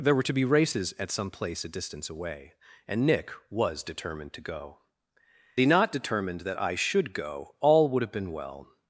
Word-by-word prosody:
There 145 Hz, +1 st, +5 dB
were 130 Hz, -, +2 dB
to 150 Hz, -, -1 dB
be 135 Hz, -1 st, +3 dB
races 150 Hz, -, +3 dB
at 95 Hz, -3 st, -5 dB
some 100 Hz, -3 st, -2 dB
place 85 Hz, -2 st, -5 dB
a -, -, -10 dB
distance 75 Hz, +2 st, -7 dB
away, 80 Hz, -4 st, -9 dB, 0.3 s
and -, -, 0 dB
Nick -, -, +3 dB, 0.2 s
was -, -, -1 dB
determined 75 Hz, -2 st, -9 dB
to -, -, -12 dB
go. -, -, -10 dB, 0.8 s
He 130 Hz, -, +7 dB
not 180 Hz, +9 st, +6 dB
determined 105 Hz, -, -3 dB
that 95 Hz, +1 st, -5 dB
I 90 Hz, -, -1 dB
should 190 Hz, -, +1 dB
go, 70 Hz, -1 st, -7 dB
all 155 Hz, +1 st, +8 dB
would 130 Hz, -1 st, +1 dB
have 115 Hz, -, -3 dB
been 95 Hz, -5 st, -6 dB
well. 80 Hz, -, -10 dB
100 Hz, 195 wpm, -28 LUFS, 85-140 Hz, 0.8 s, all